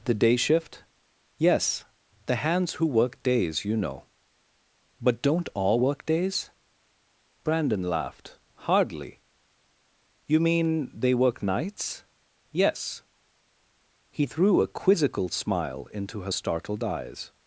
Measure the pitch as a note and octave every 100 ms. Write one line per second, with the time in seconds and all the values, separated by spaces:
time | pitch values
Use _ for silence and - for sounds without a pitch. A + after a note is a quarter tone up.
0 | - A2 A2+ A#2+ - E3 - - _ _
1 | _ _ _ _ E3 B2+ - - - _
2 | _ _ - A#2+ C#3+ F3 F3 - D#3+ A#2
3 | B2 - B2+ B2 E2+ D#2 G2+ A2 E2 C2+
4 | - _ _ _ _ _ _ _ _ _
5 | B2 A2+ C#3 E3+ E3+ G#2 F#2+ A#2+ B2+ C#3+
6 | - D#3+ F#3+ - - _ _ _ _ _
7 | _ _ _ _ - D#3+ D3 G#2 F2+ E2
8 | C2+ - - - _ _ - F#3+ E3+ D#2
9 | C#2+ - _ _ _ _ _ _ _ _
10 | _ _ - D#3 E3 E3 E3 D#3+ C3+ A2
11 | B2+ B2 B2+ - G2 G2 F3+ - - -
12 | _ _ _ _ _ D#3 F#3+ - - -
13 | _ _ _ _ _ _ _ _ _ _
14 | _ - C#3+ - G3 D#3+ F#2 - - F#3+
15 | D3 - F#2 - - F#2 D2+ C2 B1+ G#2
16 | G2 G#2+ F#2 - - E2 - G#2 A2+ D#2
17 | B1 B1 - _